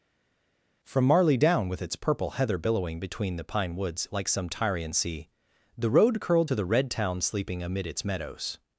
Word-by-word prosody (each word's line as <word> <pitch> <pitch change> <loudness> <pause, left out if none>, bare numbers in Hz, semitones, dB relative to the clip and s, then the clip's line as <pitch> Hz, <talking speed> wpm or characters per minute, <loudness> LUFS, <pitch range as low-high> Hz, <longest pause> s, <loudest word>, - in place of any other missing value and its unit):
From 130 -1 +1
Marley 150 0 +6
Down 150 - +3
with 90 - -5
its - - -3
purple - - -1
heather 125 -8 0
billowing 90 -3 -2
between 95 0 -5
the 85 - -8
pine 90 -5 -3
woods 90 -3 -3
like 100 -2 -4
some 95 -3 +1
Tyrian 85 -3 -2
sea, 80 -3 -1 0.5
the 115 -1 -1
road 220 - +5
curled 165 -2 +3
to 135 - 0
the 105 -3 -1
red 125 +7 +2
town 90 -5 -2
sleeping 90 -2 -2
amid 90 +1 -4
its 80 - -4
meadows. - - -5
100 Hz, 185 wpm, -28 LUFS, 90-130 Hz, 0.5 s, Marley